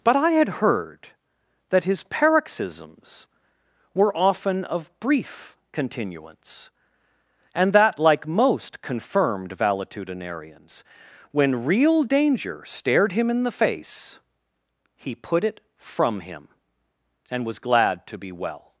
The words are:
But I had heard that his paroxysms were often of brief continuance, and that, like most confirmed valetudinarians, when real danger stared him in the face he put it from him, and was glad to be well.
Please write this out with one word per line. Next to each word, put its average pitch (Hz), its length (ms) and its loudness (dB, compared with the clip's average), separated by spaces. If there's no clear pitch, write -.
But 240 120 4
I 294 160 2
had 311 180 2
heard 101 600 -2
that 185 140 2
his 185 200 -4
paroxysms 95 1200 -2
were 196 220 2
often 190 500 0
of 165 340 -6
brief - 560 -2
continuance, 92 1000 -8
and 185 200 2
that, 208 260 4
like 151 280 4
most 185 540 -2
confirmed 113 760 -2
valetudinarians, 90 1300 -6
when 135 340 2
real 285 380 4
danger 240 640 0
stared 170 460 0
him 233 180 0
in 240 140 -2
the 247 80 -2
face - 680 -4
he 123 200 -10
put 170 280 -2
it 214 160 -4
from 117 420 -2
him, 82 280 -14
and 123 120 -4
was 113 140 -6
glad 110 480 2
to 101 140 -14
be 92 120 -12
well. 85 360 -10